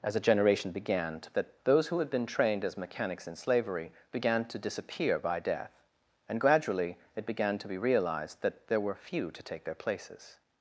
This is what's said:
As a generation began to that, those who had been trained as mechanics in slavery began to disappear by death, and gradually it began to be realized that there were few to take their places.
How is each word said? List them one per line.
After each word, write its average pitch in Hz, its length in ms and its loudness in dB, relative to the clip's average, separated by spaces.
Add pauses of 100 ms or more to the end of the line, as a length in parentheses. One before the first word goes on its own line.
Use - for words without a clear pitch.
As 107 120 -2
a 110 40 4
generation 101 520 6
began 85 480 -2
to - 140 -16
that, - 300 -2
those 151 240 6
who 175 120 -2
had 143 100 -2
been 123 160 0
trained 107 380 0
as 92 140 -4
mechanics 92 500 -6
in 85 80 -10
slavery 101 560 0 (200)
began 117 340 0
to 117 120 -10
disappear 101 640 -2
by 85 200 -2
death, 85 320 -4 (580)
and 110 100 -2
gradually 113 580 2 (180)
it 107 100 -6
began 104 320 0
to 101 100 -10
be 95 100 -6
realized 90 640 0
that - 260 -2
there 110 120 2
were 101 160 -2
few 113 360 -6
to - 120 -16
take 82 220 -10
their 80 100 -4
places. - 600 -8 (220)